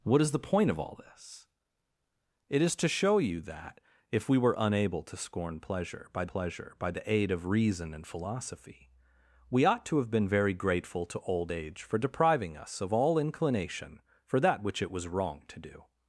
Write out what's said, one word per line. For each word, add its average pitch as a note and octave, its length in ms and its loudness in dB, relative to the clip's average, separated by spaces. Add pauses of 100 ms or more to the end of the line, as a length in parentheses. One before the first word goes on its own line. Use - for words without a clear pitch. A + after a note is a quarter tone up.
What C3+ 180 6
is D3+ 100 2
the D3 80 0
point F#3+ 320 2
of D#2 80 -2
all - 200 -8
this? - 460 -20 (1040)
It C#3+ 120 2
is E3+ 160 2
to F3 100 0
show G3+ 320 2
you F#2 220 0
that, E2 380 -12 (320)
if A2 160 0
we C3 100 6
were A#2+ 200 6
unable G#2 460 2
to - 120 -14
scorn E2+ 440 -8
pleasure - 520 -6
by F#2 140 -4
pleasure F2 520 -6
by F2+ 140 -4
the F#2 200 -8
aid G#2 200 2
of F2 160 -2
reason F#2 480 0
and D#2+ 100 -12
philosophy, - 840 -10 (600)
we B2+ 160 4
ought A#3 200 2
to D#3+ 120 0
have A#2+ 140 0
been G#2+ 160 4
very G2+ 260 4
grateful F2+ 520 0
to - 160 -8
old F2 320 -2
age D#2 320 -6
for - 160 -2
depriving B2+ 580 0
us - 240 -12
of F#2+ 100 -2
all C#3+ 280 4
inclination B2+ 840 -2 (240)
for C3 140 2
that C#3 240 2
which G2+ 180 -2
it F#2 100 -4
was F2 160 -6
wrong E2+ 420 -2
to - 100 -16
do. D2 260 -18 (240)